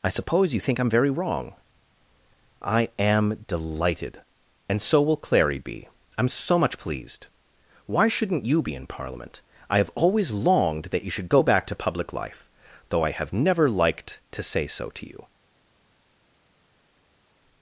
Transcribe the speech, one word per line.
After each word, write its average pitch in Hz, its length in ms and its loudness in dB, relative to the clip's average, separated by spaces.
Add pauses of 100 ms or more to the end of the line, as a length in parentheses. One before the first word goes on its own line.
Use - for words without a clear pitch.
I 95 60 0
suppose 165 440 0
you 127 60 0
think 120 200 0
I'm 127 100 2
very 120 220 4
wrong?" 131 420 -4 (1040)
"I 113 380 0
am 104 500 2
delighted, 80 720 -2 (480)
and 104 140 0
so - 180 4
will 151 160 4
Clary 76 440 2
be. 57 280 -12 (300)
I'm 117 100 2
so - 300 0
much 165 220 0
pleased! 65 480 -8 (580)
Why 151 220 2
shouldn't 185 380 -2
you 143 180 2
be 78 120 -4
in 65 120 -12
Parliament? 64 540 -12 (280)
I 101 100 4
have 101 160 2
always 180 360 2
longed 98 600 2
that - 120 0
you 95 80 -6
should 90 160 -6
go 139 160 6
back 110 240 2
to - 180 -8
public 85 280 -4
life, - 340 -10 (440)
though 82 120 2
I 76 80 0
have 78 220 -6
never 156 360 2
liked 85 520 0 (100)
to - 120 -8
say 76 260 -2
so - 220 -6
to - 140 -14
you." - 220 -18 (2250)